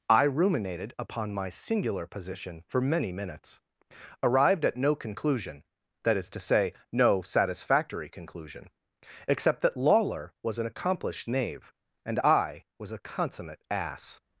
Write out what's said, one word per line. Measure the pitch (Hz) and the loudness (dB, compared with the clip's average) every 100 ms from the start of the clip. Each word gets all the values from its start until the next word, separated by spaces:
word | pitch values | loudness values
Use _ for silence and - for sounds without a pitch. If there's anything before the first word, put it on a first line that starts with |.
| - | 6
I | 113 | 4
ruminated | 143 135 196 143 95 85 110 - | 6 2 2 2 -2 -4 -8 -8
upon | 117 - 107 | -6 -4 -4
my | 98 95 | -4 -6
singular | - - 220 127 95 85 | -8 -4 -2 0 -2 -4
position | 104 87 92 92 82 - | -8 -8 -8 -8 -10 -2
for | 127 | 0
many | 131 160 107 | 2 0 -2
minutes, | 90 98 76 - - _ _ _ - - - | -4 -6 -8 -16 -18 _ _ _ -20 -20 -2
arrived | 127 131 143 185 | 2 4 4 4
at | 120 | 0
no | 123 139 | 2 0
conclusion | 151 110 101 151 131 92 73 _ _ _ _ | 0 -4 -2 0 0 -2 -12 _ _ _ _
that | 117 101 | 0 0
is | 90 | -2
to | 101 | -8
say, | - 113 95 - _ | 2 2 2 -4 _
no | 120 120 98 | 2 4 4
satisfactory | 87 - 95 90 - 139 156 90 78 | 2 2 2 -2 0 0 0 -8 -8
conclusion, | - 82 85 78 - - _ _ _ - - - | -12 -12 -10 -10 -12 -16 _ _ _ -20 -10 -2
except | 143 165 - | 2 2 4
that | 170 131 | 0 4
Lawler | 135 214 170 85 78 _ | 4 6 4 -4 -8 _
was | 113 107 | -4 -2
an | |
accomplished | 113 - 180 185 98 85 - | -4 -2 -2 0 -2 -4 -2
knave | 131 101 69 - _ _ _ | -2 -2 -6 -14 _ _ _
and | 113 113 | -4 0
I | 147 151 80 76 _ _ | 4 4 2 -8 _ _
was | 101 | -10
a | 107 | -10
consummate | - - 165 - 82 78 _ | -8 -4 -4 -4 -10 -12 _
ass. | 101 82 - - - _ _ | -4 -4 -6 -12 -14 _ _